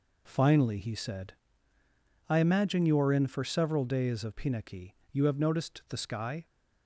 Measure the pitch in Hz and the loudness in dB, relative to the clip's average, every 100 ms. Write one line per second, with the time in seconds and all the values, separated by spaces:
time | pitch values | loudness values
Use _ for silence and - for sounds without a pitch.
0 | _ _ - - 135 151 123 101 107 110 | _ _ -8 2 4 6 4 -2 -6 -8
1 | - 95 95 - _ _ _ _ _ _ | -8 -8 -10 -16 _ _ _ _ _ _
2 | _ _ - 160 165 190 202 180 165 147 | _ _ 0 2 4 2 2 2 4 4
3 | 139 139 135 - 127 - 160 156 123 131 | 4 2 2 -2 -4 -2 0 0 0 -2
4 | 127 113 110 - 147 117 - 95 92 _ | -2 -4 -6 -6 -4 -6 -8 -14 -14 _
5 | _ 135 147 139 156 160 - - _ 131 | _ 0 0 2 0 0 -6 -14 _ -10
6 | - 110 117 156 - _ _ _ | -8 -6 -6 -8 -12 _ _ _